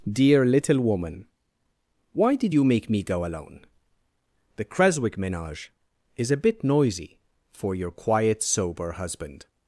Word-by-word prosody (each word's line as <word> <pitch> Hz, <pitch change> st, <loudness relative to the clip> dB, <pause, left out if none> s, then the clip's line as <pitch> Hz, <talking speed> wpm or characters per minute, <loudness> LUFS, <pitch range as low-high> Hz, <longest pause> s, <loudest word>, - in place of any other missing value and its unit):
Dear 135 Hz, +4 st, +5 dB
little 140 Hz, +2 st, +3 dB
woman, 95 Hz, -9 st, -3 dB, 0.9 s
why 235 Hz, +8 st, +3 dB
did 230 Hz, -, -2 dB
you 145 Hz, -2 st, +4 dB
make 120 Hz, -5 st, +2 dB
me 105 Hz, -3 st, 0 dB
go 90 Hz, -2 st, -4 dB
alone? 80 Hz, -4 st, -11 dB, 0.9 s
The 110 Hz, -, -7 dB
Creswick 130 Hz, -, +1 dB
menage 85 Hz, -5 st, -8 dB, 0.4 s
is 120 Hz, +3 st, -3 dB
a 145 Hz, -, +3 dB
bit 225 Hz, +7 st, 0 dB
noisy 135 Hz, -, 0 dB, 0.3 s
for 95 Hz, -2 st, -6 dB
your 90 Hz, -1 st, -6 dB
quiet 110 Hz, +1 st, 0 dB
sober 85 Hz, -1 st, -2 dB
husband. 85 Hz, -6 st, -10 dB
110 Hz, 135 wpm, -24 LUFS, 90-140 Hz, 0.9 s, Dear